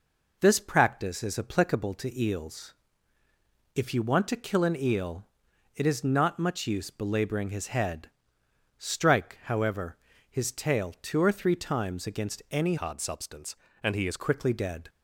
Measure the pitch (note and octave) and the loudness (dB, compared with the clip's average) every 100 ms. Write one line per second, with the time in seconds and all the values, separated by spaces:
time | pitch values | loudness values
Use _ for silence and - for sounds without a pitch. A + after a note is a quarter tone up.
0 | _ _ _ _ F#3+ G#3+ - D#3+ A#2+ - | _ _ _ _ 6 6 2 6 6 4
1 | G2 F2 G#2+ G#2 G2+ - F3 B2 G2+ G2 | -6 -4 -4 -4 0 2 2 2 -2 -4
2 | C3 B2+ A2 F#2 D#2 - - _ _ _ | -6 -2 0 0 -6 -14 -18 _ _ _
3 | _ _ _ _ _ _ _ - B2+ B2 | _ _ _ _ _ _ _ -4 0 -2
4 | A2+ D3+ G3 A#3 - F#3+ E3+ D#3 C3+ G#2 | 2 2 2 -4 0 2 2 2 2 2
5 | F2+ E2+ - _ _ _ _ - D3 C#3 | -2 -8 -14 _ _ _ _ -2 0 2
6 | C3+ C#3 E3 - E3+ F3 - G2+ F2+ - | 2 2 2 0 -4 -2 -2 -2 -4 -6
7 | G#2 G#2+ G#2 G#2 G2 G2+ - B2+ G2 D#2+ | -2 0 0 0 -2 -6 -4 -2 -2 -4
8 | - _ _ _ _ _ _ _ - - | -14 _ _ _ _ _ _ _ -8 2
9 | E3 B2 - - - A2+ A2 G2+ E2+ - | 4 4 2 -18 -2 0 2 0 -8 -10
10 | _ _ _ - A#2+ - D#3 B2+ F2+ - | _ _ _ -4 -4 -4 0 0 -2 -8
11 | - D#3 F#3 G3+ F#3 F3 - C3+ G2 F2+ | -2 2 2 2 0 0 0 -2 -2 -4
12 | - G#2 G#2 - - D3 E3+ E3+ D#2 D2+ | -6 -4 -6 -6 -6 -2 0 -2 -4 -6
13 | - D#2 - - F#2 - _ _ A2 G#2 | -8 -6 -10 -12 -14 -16 _ _ -2 0
14 | F#2 - - C#3 C3 A2+ F#2+ E2 - _ | -2 -2 -2 0 0 0 -4 -6 -14 _